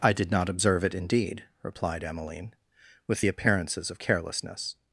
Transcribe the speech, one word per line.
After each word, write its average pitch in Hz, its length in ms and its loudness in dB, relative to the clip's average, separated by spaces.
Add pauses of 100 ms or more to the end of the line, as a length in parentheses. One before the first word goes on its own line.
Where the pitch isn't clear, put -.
'I 110 120 6
did 95 180 0
not 92 180 2
observe 92 340 4
it 95 120 0
indeed,' 92 480 0 (200)
replied 82 400 -4
Emmeline, 80 500 -8 (540)
with 107 140 0
the 104 80 2
appearances 92 640 0
of 90 80 -14
carelessness. - 760 -4 (180)